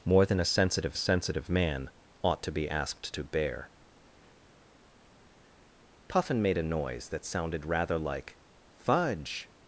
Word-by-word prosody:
More 95 +2 +7
than 95 -2 +1
a 85 - +2
sensitive 95 0 +3
sensitive 90 -1 +1
man 80 -7 +1 0.3
ought - - +2
to - - -4
be 75 -1 -2
asked 75 -2 -3
to - - -4
bear." 75 - -3 2.4
Puffin 160 - +2
made 95 -3 +3
a 85 - 0
noise 75 -6 -3
that - - -7
sounded 80 -2 -3
rather 85 0 +1
like 70 -3 -6 0.4
"Fudge!" 70 -5 0
85 Hz, 130 wpm, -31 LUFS, 75-90 Hz, 2.4 s, More